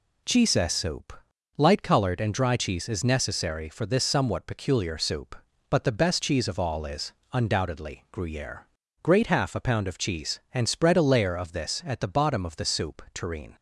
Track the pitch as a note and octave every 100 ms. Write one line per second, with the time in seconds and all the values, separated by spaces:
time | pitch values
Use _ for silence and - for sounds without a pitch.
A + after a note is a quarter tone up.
0 | _ _ - B3 A3+ A2+ E2+ - F2+ C2
1 | - - _ _ _ - D3+ G#3 - D3
2 | F#2+ F2+ G#2+ G2+ B2+ B2 - F2 - G2+
3 | A#2+ B2+ - - F2+ D#2 D#2+ - G2+ G2+
4 | - C#3+ C3 E2+ - - - C3 E2+ D#2
5 | - D#2 B1 - _ _ _ C#3 D3 G#2
6 | E3+ - - C#3 A2 F#2 E2+ D#2 D2 C#2+
7 | - _ _ C3 A2 G2 F2+ D#2+ D2+ -
8 | _ - E2+ D#2 C2+ - _ _ _ _
9 | D3+ G3 A#3 E3 G2 G2+ - A2+ G2 -
10 | - E2 C#2+ - _ B2+ A2+ - E3 F3
11 | C#3+ B2+ F#2+ F2 F2 E2+ D2+ - F3 A#2+
12 | G2+ C3+ D3+ A#2+ F2 - - - E2 -
13 | - - F#2 D#2+ A1+ -